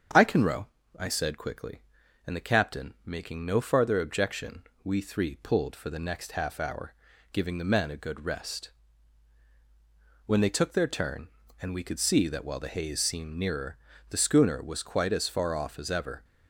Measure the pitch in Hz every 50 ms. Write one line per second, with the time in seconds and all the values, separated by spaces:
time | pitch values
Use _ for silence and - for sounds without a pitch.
0 | _ _ - 160 220 - - 175 107 85 64 - 107 _ _ _ _ _ - -
1 | 92 92 - - - 78 76 - - - - - - - - - _ _ _ _
2 | _ _ _ _ _ - 90 85 - - 120 110 104 - - - 67 69 - _
3 | _ 85 87 85 80 - 80 82 82 87 95 113 - - - 131 120 117 107 92
4 | 82 73 - - 98 95 - - - - - - - - _ _ _ 95 98 98
5 | - - - 104 92 73 69 - - - 120 95 73 71 - - - 80 76 80
6 | 82 87 87 - - - - 87 80 73 - - 80 69 - - - - _ _
7 | _ _ - _ _ _ - 101 87 87 87 87 85 92 113 107 82 73 73 73
8 | - 78 76 73 73 85 73 - - - - - - - _ _ _ _ _ _
9 | _ _ _ _ _ _ _ _ - _ _ _ - _ - _ _ _ _ -
10 | _ - _ - - - 107 107 104 98 - - 170 - - 190 170 147 - -
11 | 82 69 69 76 85 - _ - - - - - - 95 90 90 87 - 82 -
12 | - - 185 139 90 78 76 - - 69 69 64 - - - 90 80 76 71 69
13 | - - - 82 80 78 78 85 95 95 82 71 67 - - _ _ - - -
14 | - - - - - - - 151 143 92 71 64 - 76 80 - - - - 98
15 | 90 95 104 - - - - 98 87 85 82 78 71 - - - 71 71 90 87
16 | - - 62 - - _ _ _ _